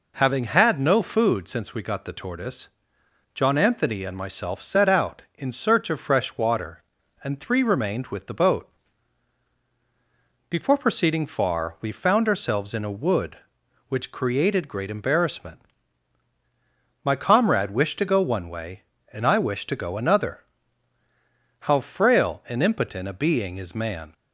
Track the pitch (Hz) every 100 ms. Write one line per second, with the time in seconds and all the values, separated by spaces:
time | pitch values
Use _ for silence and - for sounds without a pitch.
0 | _ - 135 131 113 151 233 156 139 214
1 | 220 220 226 107 90 120 - 113 101 101
2 | - 85 95 85 104 - - _ _ _
3 | _ _ _ - 135 143 208 240 147 101
4 | 95 95 95 - 90 98 - 196 196 185
5 | 101 - _ - 131 - - 226 - 151
6 | - 135 - - 113 113 80 82 _ _
7 | _ _ 139 139 - 247 240 165 104 110
8 | 131 98 - 107 185 110 - _ _ _
9 | _ _ _ _ _ _ _ _ _ _
10 | _ _ _ _ _ 170 - 185 226 -
11 | 165 160 151 - 95 82 82 - 110 -
12 | 180 208 220 202 - 104 101 113 104 101
13 | 151 165 85 - _ _ _ _ _ 131
14 | - - 127 127 180 196 147 98 98 104
15 | 104 160 170 - 80 78 _ _ _ _
16 | _ _ _ _ _ _ _ _ _ _
17 | 139 135 - 226 220 110 101 104 156 -
18 | 190 196 165 107 85 82 82 95 _ _
19 | _ 104 120 208 131 101 - 127 87 98
20 | 131 202 90 - _ _ _ _ _ _
21 | _ _ _ _ _ _ - 143 - -
22 | 214 233 98 78 - 123 180 220 120 95
23 | 95 92 156 143 95 92 90 110 113 87
24 | 78 _ _